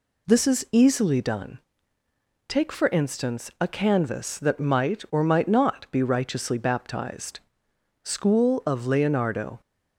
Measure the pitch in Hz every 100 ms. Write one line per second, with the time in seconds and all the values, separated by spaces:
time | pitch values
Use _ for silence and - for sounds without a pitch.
0 | _ _ - 240 277 254 - 226 262 262
1 | 196 131 120 107 - 127 _ _ _ _
2 | _ _ _ _ - 277 311 - 311 165
3 | 143 - 127 120 - _ 180 - 214 196
4 | 139 131 - - 143 - 147 131 135 214
5 | - 151 160 160 - 226 277 - - 131
6 | 127 127 127 127 - 120 123 123 - 120
7 | 120 - - - _ _ _ _ _ _
8 | - - 196 220 247 262 - 131 123 139
9 | 147 139 117 110 107 120 _ _ _